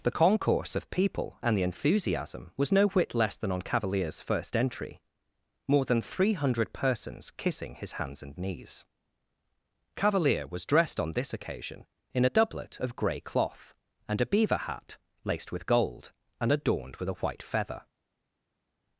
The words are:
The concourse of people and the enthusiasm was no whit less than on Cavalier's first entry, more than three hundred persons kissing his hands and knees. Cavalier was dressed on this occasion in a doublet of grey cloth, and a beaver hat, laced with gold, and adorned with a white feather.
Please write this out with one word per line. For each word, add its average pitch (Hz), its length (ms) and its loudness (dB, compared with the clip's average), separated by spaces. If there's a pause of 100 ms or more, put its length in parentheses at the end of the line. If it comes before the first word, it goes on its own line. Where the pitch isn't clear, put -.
The 123 80 2
concourse 160 640 2
of - 140 -2
people 87 540 0
and 113 120 4
the 98 60 2
enthusiasm 87 960 0
was 139 140 2
no 196 160 6
whit - 260 2
less 113 240 2
than 101 140 -2
on 92 100 0
Cavalier's 95 580 0
first - 380 -2
entry, - 420 -2 (680)
more 139 180 4
than 117 160 2
three 208 320 0
hundred 131 400 0
persons - 560 -2
kissing - 460 -4
his - 180 -6
hands 69 300 -6
and 71 120 -10
knees. 87 480 -6 (1120)
Cavalier 151 520 2
was 85 180 -4
dressed - 340 2
on 80 120 0
this 131 220 -2
occasion 64 520 -10 (300)
in 123 100 4
a 127 60 4
doublet - 500 2
of 127 180 -4
grey 82 220 0
cloth, - 560 -4 (340)
and 107 120 0
a 123 60 4
beaver 202 300 2
hat, - 420 -8 (260)
laced 85 260 -4
with 87 160 -6
gold, 95 460 0 (280)
and 117 120 2
adorned 80 440 0
with 90 120 -4
a 95 60 -4
white - 280 -4
feather. 104 400 -4 (1160)